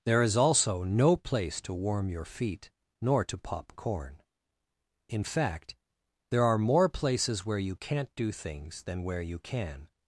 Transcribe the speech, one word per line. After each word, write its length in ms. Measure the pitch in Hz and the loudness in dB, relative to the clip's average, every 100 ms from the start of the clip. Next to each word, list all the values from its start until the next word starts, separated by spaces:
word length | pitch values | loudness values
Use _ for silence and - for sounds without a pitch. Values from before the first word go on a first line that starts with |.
There 200 | - 117 | 4 4
is 120 | 117 | 4
also 480 | 104 143 156 - 90 | 4 4 4 2 0
no 320 | 92 107 143 | 0 4 6
place 460 | 175 - 117 82 - | 4 0 -2 -2 -6
to 120 | - | -6
warm 340 | 87 98 104 98 | -4 -2 0 -2
your 160 | 82 | -4
feet, 460 | 78 - 117 85 - _ _ _ | -8 -6 -4 -4 -12 _ _ _
nor 220 | 120 135 | 0 0
to 120 | 98 92 | 0 -6
pop 360 | - 82 - | -8 -8 -8
corn. 480 | - 120 92 69 71 _ _ _ _ _ _ _ _ _ | -8 -6 -4 -6 -14 _ _ _ _ _ _ _ _ _
In 160 | 110 | -6
fact, 520 | 101 160 127 80 - - _ _ _ _ _ | -2 -2 -2 -4 -12 -20 _ _ _ _ _
there 120 | 120 | 2
are 140 | 117 110 | 4 4
more 320 | 110 151 185 | 4 4 4
places 560 | - 139 127 - 107 | 2 0 2 0 -2
where 140 | 101 104 | -2 -2
you 160 | 98 | -2
can't 360 | 92 - 147 135 | -6 -4 -4 -4
do 160 | - 113 | -4 -4
things 520 | - - 73 76 - | -4 -10 -10 -12 -12
than 200 | - 90 | -8 -4
where 180 | 90 90 | -4 -4
you 180 | 85 85 | -4 -8
can. 500 | - 127 87 69 76 _ | -6 -6 -6 -8 -16 _